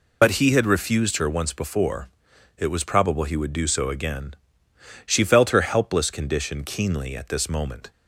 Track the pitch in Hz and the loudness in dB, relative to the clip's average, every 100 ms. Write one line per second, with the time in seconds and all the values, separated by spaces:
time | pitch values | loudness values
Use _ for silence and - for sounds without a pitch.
0 | _ _ 113 - 139 127 110 95 - 113 | _ _ 4 4 2 4 2 0 0 0
1 | 113 - 76 82 80 - 76 104 85 60 | 0 -2 -2 -2 -4 -6 -6 -2 -2 -4
2 | 65 _ _ _ _ _ 80 85 - 101 | -12 _ _ _ _ _ -4 -4 0 2
3 | 95 76 76 78 73 78 78 - 67 69 | 2 0 -2 -2 -2 -2 -2 -2 -2 -4
4 | 78 69 71 - _ _ _ _ - - | -6 -6 -10 -16 _ _ _ _ -20 -20
5 | - - 110 120 123 104 90 113 110 90 | -4 0 6 6 8 4 4 0 2 0
6 | 78 - 73 73 - 73 69 - 104 78 | 0 -4 -4 -2 -4 -8 -8 -4 -2 -2
7 | 65 65 65 62 - 80 69 62 - _ | -4 -10 -6 -6 -4 -4 -4 -8 -18 _